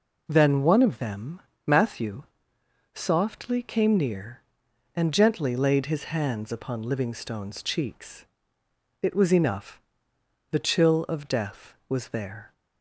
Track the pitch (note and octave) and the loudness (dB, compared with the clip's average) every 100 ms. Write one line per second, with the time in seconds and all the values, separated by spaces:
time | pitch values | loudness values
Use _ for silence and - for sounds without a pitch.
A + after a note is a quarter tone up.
0 | _ _ - D#3 D3 C#3 C#3 A3 B3 B2+ | _ _ 2 4 6 4 4 4 4 2
1 | A2+ G2+ B2 F3+ _ _ - D3 A3 - | -6 -6 -8 -12 _ _ 2 2 2 -2
2 | A2 G2 - _ _ _ _ _ _ - | -6 -6 -16 _ _ _ _ _ _ -10
3 | - E3 G#3+ - - B3 - A3+ G#3+ G#3 | 0 0 0 -6 -4 -4 -2 0 2 2
4 | C3+ F#2+ G#2 B2 _ _ _ _ _ - | 0 -4 -10 -16 _ _ _ _ _ -2
5 | E3 E3+ A3 A3 C#3 B2 C#3 C#3 C3+ D#3 | 0 4 2 2 -2 0 2 2 0 -6
6 | - D#3 D3 A2+ G#2+ A#2 - A#2+ A2+ C3+ | -4 -2 -2 -4 -6 -8 -6 -6 -4 -4
7 | A#2+ A#2 - A2 G2 - - - B2+ - | -4 -6 -8 -8 -8 -8 -6 -4 -6 -8
8 | - - _ _ _ _ _ _ _ _ | -20 -20 _ _ _ _ _ _ _ _
9 | F#3 F#3+ F#3 F3+ D3 G2 - - _ _ | -2 2 4 4 2 -2 -10 -20 _ _
10 | _ _ _ _ _ D3+ - - E3 D#3+ | _ _ _ _ _ -4 -2 2 4 4
11 | - D#3+ C#3+ A#2+ G2 - - _ _ C3 | -2 -8 -2 -4 -4 -10 -20 _ _ -6
12 | - A2+ G2 G#2+ - _ _ _ | -4 -8 -8 -12 -20 _ _ _